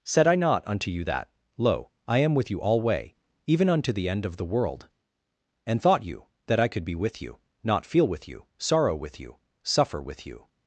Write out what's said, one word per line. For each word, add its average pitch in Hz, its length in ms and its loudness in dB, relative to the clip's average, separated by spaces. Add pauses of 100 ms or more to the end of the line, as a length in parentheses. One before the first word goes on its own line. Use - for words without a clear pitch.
Said 160 240 4
I 170 80 6
not 160 320 2
unto 101 240 -2
you 87 140 -4
that,' 71 260 -4 (280)
Lo, 104 320 0 (180)
I 117 120 2
am 151 160 2
with 131 140 0
you 95 120 -4
alway, 110 540 0 (320)
even 165 220 4
unto 160 220 0
the 95 180 -2
end 98 160 -2
of 87 120 -6
the 87 80 -4
world'? 87 420 -4 (800)
and 113 160 0
thought 180 220 4
you, - 220 -10 (220)
that 110 120 2
I 117 80 2
could 95 180 -6
be 87 100 -4
with 98 260 -4
you, 58 180 -14 (240)
not 107 220 0
feel 160 220 2
with 85 200 -6
you, 60 180 -16 (120)
sorrow 147 380 0
with 73 240 -10
you, 60 180 -16 (260)
suffer 110 380 0
with 69 240 -12
you 58 220 -14 (180)